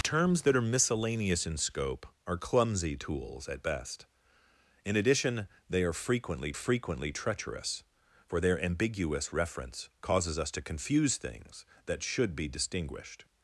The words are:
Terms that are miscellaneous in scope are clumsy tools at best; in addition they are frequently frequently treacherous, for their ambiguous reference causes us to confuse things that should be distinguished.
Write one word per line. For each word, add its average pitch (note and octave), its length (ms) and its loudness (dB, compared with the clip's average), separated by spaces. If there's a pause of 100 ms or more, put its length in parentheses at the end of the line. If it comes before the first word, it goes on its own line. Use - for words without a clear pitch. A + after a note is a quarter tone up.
Terms F3 380 4
that C3+ 160 6
are B2 40 6
miscellaneous A2+ 840 2
in E2 100 -2
scope C#2 500 -4 (220)
are F2 100 0
clumsy F#2+ 600 2
tools C2 500 -6
at C#2 160 -8
best; C#2 440 -6 (760)
in G2+ 140 0
addition A#2+ 500 2 (220)
they F2+ 140 2
are E2+ 100 2
frequently D#2+ 600 -2
frequently D2+ 580 -2
treacherous, - 720 -6 (460)
for F2 120 0
their F2+ 220 4
ambiguous F2 720 0
reference C#2 580 -4 (100)
causes E2+ 380 2
us D#2 140 -2
to - 100 -6
confuse C#3 540 0
things - 500 -12 (200)
that - 180 -4
should G#2 320 0
be D#2 100 -2
distinguished. - 800 -6 (200)